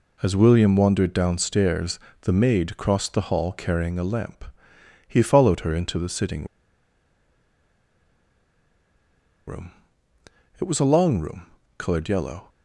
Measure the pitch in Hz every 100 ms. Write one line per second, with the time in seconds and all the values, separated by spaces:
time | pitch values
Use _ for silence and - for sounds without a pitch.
0 | _ _ 98 95 113 120 107 98 101 98
1 | 90 92 90 85 - 104 95 82 85 -
2 | - _ - 92 123 104 82 - - 98
3 | - - - 85 85 - - 85 85 90
4 | 90 113 - - - - _ _ - _
5 | _ 131 113 143 123 85 82 80 87 82
6 | 87 - 98 80 71 _ _ _ _ _
7 | _ _ _ _ _ _ _ _ _ _
8 | _ _ _ _ _ _ _ _ _ _
9 | _ _ _ _ - - 87 _ _ _
10 | _ _ - _ _ _ 190 147 139 156
11 | 180 101 76 92 - _ _ _ - 85
12 | 82 98 65 78 - _